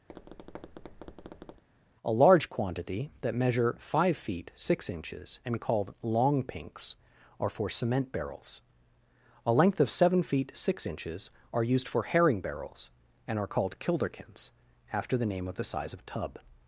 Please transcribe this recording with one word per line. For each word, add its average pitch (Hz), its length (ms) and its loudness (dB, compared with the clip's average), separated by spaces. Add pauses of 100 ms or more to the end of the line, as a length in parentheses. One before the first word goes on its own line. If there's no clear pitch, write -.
(2000)
A 117 80 0
large 151 360 8
quantity 95 640 -4 (120)
that 120 120 -2
measure 120 420 2
five 165 400 0
feet - 380 -8
six - 340 0
inches, 85 560 -10
and 117 160 -4
called 104 400 -2
"long 123 440 2
pinks," - 500 -10 (460)
are 104 80 0
for 101 200 -4
cement 127 440 0
barrels. - 480 -8 (840)
A 117 60 2
length 160 300 6
of 131 100 4
seven 180 320 4
feet 135 340 -2
six - 300 0
inches 82 420 -6 (240)
are 117 120 2
used 127 240 2
for 113 140 0
herring 160 380 4
barrels, 73 500 -8 (360)
and 113 100 -2
are 104 120 -2
called 95 320 -2
kilderkins, - 720 -4 (420)
after 107 240 0
the 117 100 0
name 92 220 -2
of 90 80 -8
the 113 80 -4
size - 280 -4
of - 120 -12
tub. 87 340 -6 (280)